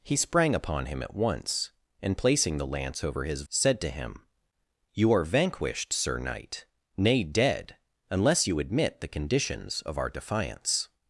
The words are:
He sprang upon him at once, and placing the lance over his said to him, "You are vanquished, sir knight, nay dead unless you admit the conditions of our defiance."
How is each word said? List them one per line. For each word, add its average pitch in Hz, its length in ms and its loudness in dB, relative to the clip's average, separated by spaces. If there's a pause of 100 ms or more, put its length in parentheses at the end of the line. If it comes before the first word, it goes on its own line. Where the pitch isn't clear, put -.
He 143 120 0
sprang 160 400 4
upon 73 320 0
him 65 160 -4
at - 100 -8
once, - 580 -2 (300)
and 98 160 0
placing 123 400 2
the 71 100 -2
lance 67 360 -4
over 67 200 -2
his 73 240 -2
said 135 340 2
to 78 80 -4
him, 65 360 -10 (680)
"You 110 180 4
are 92 120 4
vanquished, 92 680 -2
sir - 260 -2
knight, 60 480 -8 (300)
nay 110 280 4
dead 107 520 0 (340)
unless 104 380 4
you 80 120 0
admit 92 400 -2
the 73 80 -8
conditions 98 760 -2
of 76 160 -6
our 64 120 -2
defiance." - 760 -4 (220)